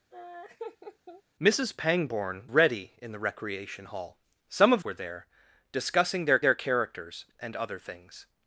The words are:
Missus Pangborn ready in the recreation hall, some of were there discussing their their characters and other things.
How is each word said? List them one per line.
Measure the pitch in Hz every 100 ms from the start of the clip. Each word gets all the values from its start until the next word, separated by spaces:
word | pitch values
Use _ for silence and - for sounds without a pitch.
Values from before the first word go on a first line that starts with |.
| _ 359 349 349 359 - 440 - 415 _ - 359 _ _
Missus | 175 - 254
Pangborn | - 160 175 147 110 95 92
ready | 110 127 160 113 92 _
in | 117
the | 107
recreation | 104 - 107 98 101 - 95
hall, | 101 85 _ _ _ _
some | - 208
of | 233
were | 110
there | 92 90 87 - _ _ _ _
discussing | 131 - 170 180 185 156
their | 131
their | 143
characters | 123 139 123 110 - 85 - - _
and | 117
other | 101 110 95
things. | - 87 90 - - _